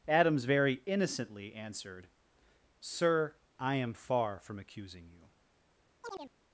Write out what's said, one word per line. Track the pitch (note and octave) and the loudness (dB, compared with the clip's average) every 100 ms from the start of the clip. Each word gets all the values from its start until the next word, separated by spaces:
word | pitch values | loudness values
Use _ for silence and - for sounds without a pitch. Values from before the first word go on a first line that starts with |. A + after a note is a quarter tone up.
| - | 4
Adams | D#3 E3 D3 | 6 6 4
very | B2 C#3+ C#3 C3 - | 4 4 4 0 -2
innocently | G3 F#3 - G#2+ G#2 G2+ | 0 0 -2 -8 -10 -12
answered, | A2 A2 G2+ G2 F#2 F2+ _ _ _ _ _ _ _ | -12 -12 -12 -12 -16 -18 _ _ _ _ _ _ _
"Sir, | - - E3+ E3 D3+ _ _ - | -12 2 4 4 0 _ _ -6
I | C3 C#3 | 0 0
am | A#2+ | -2
far | A2 - B2+ A2 G2 | -6 0 2 2 -4
from | - G#2 | -10 -12
accusing | F#2+ - G2 F2+ E2 | -10 -14 -14 -16 -20
you." | E2+ D#2+ _ _ _ _ _ _ _ A#4+ F#4+ C#4+ _ _ | -20 -20 _ _ _ _ _ _ _ -14 -12 -14 _ _